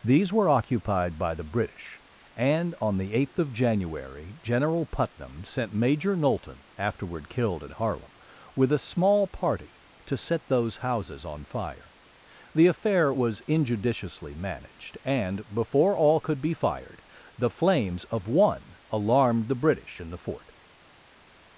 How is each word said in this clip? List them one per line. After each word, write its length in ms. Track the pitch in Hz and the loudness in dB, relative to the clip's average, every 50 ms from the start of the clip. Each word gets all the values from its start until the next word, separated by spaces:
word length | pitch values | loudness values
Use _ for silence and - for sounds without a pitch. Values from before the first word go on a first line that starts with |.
| - | 4
These 300 | 110 131 160 202 175 202 | 6 4 4 4 4 2
were 160 | 220 202 170 | 2 4 6
occupied 680 | 143 117 - - 127 107 - - 101 92 87 90 80 78 | 4 4 2 0 -2 -2 0 0 2 2 2 0 0 -2
by 160 | 92 82 82 | -2 -2 -2
the 80 | 80 82 | -4 -8
British; 580 | 76 87 120 104 - - - - - - - - - - - - - - | -4 -2 -2 -2 -2 -4 -16 -18 -18 -18 -20 -20 -20 -20 -20 -20 -18 -6
and, 380 | 113 123 135 151 165 175 175 170 - | -2 0 2 2 2 0 -4 -4 -2
on 200 | 107 107 101 95 | 0 0 0 0
the 140 | 95 98 107 | 0 0 0
eighth 240 | 120 139 - - | 0 0 0 0
of 140 | - 165 143 | -2 -2 -2
January, 880 | 117 107 127 117 110 101 92 82 78 73 67 67 67 73 78 87 110 156 | 0 0 2 2 4 2 0 -2 -4 -6 -8 -10 -12 -12 -14 -14 -16 -12
General 440 | - 110 120 127 143 156 165 170 156 | -4 -2 0 0 2 0 0 0 -2
Putnam 580 | - - - 123 - - - 69 64 65 76 95 | -2 -2 -2 -2 -2 -4 -14 -14 -14 -12 -14 -14
sent 300 | - - 127 120 95 - | -8 -4 -4 -4 -2 0
Major 420 | 104 117 127 147 151 151 196 196 | 0 2 2 2 2 0 -2 0
Knowlton 480 | 175 151 135 113 - - - 67 69 - - - | 2 2 2 2 0 -4 -12 -16 -16 -20 -20 -8
(afterward 500 | - 98 107 - - 104 87 85 82 76 | -4 -4 -4 -4 -4 -8 -6 -6 -8 -10
killed 380 | - - 123 120 107 87 76 71 | -6 -2 -2 0 0 0 -4 -8
at 80 | 71 - | -12 -6
Harlem), 400 | - 110 - 87 67 - - - - - - - - - - - | -2 -2 -2 -2 -4 -8 -18 -20 -20 -20 -20 -20 -20 -20 -8 0
with 160 | 135 131 127 | 2 2 2
a 80 | 147 143 | 2 0
small 480 | - - - 175 175 196 202 208 202 | -2 -4 -2 2 4 4 4 4 2
party, 540 | - - - - 160 117 - - - - - - - - - - | 0 -2 -2 -2 0 0 -2 -4 -14 -20 -20 -20 -20 -20 -20 -6
to 100 | - 139 | -6 -6
set 320 | 120 - - 170 160 - | -6 -2 -4 -4 -4 0
those 400 | - 135 123 120 117 - - - | 0 0 2 2 0 -4 -4 -4
houses 380 | 127 123 110 90 - 71 69 - | -2 -2 -2 -4 -6 -10 -10 -10
on 180 | 85 76 76 73 | -10 -10 -10 -12
fire. 500 | - - 117 95 78 67 - - - - - - - - - - - - - - - - | -8 -6 -6 -6 -6 -8 -12 -18 -20 -20 -20 -20 -20 -20 -20 -20 -20 -20 -20 -20 -4 2
The 120 | 151 165 | 4 4
affair 460 | 139 127 - - 220 196 180 160 139 | 4 4 2 0 2 2 4 4 2
was 300 | 135 139 123 117 107 - - - | 2 2 0 0 0 -4 -2 0
injudiciously 840 | 156 160 151 117 120 107 95 123 113 - - 87 - - 85 73 73 | 2 2 2 2 0 0 0 -2 -2 -2 -6 -10 -10 -10 -12 -12 -8
managed, 640 | 78 92 98 82 64 64 - - - - - - - | -6 -6 -6 -6 -8 -12 -18 -20 -20 -20 -18 -18 -8
and, 380 | - 127 139 127 101 92 98 98 104 - | -4 -2 -2 0 -2 -2 -4 -6 -8 -4
before 440 | 104 117 113 - - 139 165 196 202 | -2 -2 -2 2 4 4 4 4 4
all 240 | - 160 147 160 151 | 4 4 4 4 4
could 220 | - - 151 135 | 0 -2 -4 -2
be 100 | 135 165 | -2 -4
fired, 480 | 165 - - 104 71 65 62 64 - - - - - - - - - - | -2 0 0 -2 -2 -4 -10 -16 -18 -20 -20 -20 -20 -20 -20 -20 -6 -2
the 100 | 123 117 | -2 -2
flames 560 | - - 165 190 190 151 110 92 87 87 - | 0 2 2 2 4 2 0 -2 -4 -6 -4
of 220 | - - 113 87 | -4 -6 -4 -2
one 500 | 107 123 175 208 185 85 - - - - - - - | 0 4 4 4 4 2 -4 -10 -20 -20 -20 -8 -4
alarmed 580 | - 107 104 107 120 139 135 123 117 117 110 113 | -4 -2 2 2 4 4 4 4 2 2 0 0
the 80 | 131 | -2
British 460 | 120 135 160 131 - - - - - | 0 2 2 2 0 -4 -16 -14 -12
in 100 | 87 82 | -10 -10
the 80 | 90 87 | -10 -8
fort. 320 | - - 80 - - - - - - - - - - - - - - - - - - - - - - - - | -8 -8 -8 -8 -12 -20 -20 -20 -20 -20 -20 -20 -20 -20 -20 -20 -20 -20 -20 -20 -20 -20 -20 -20 -20 -20 -20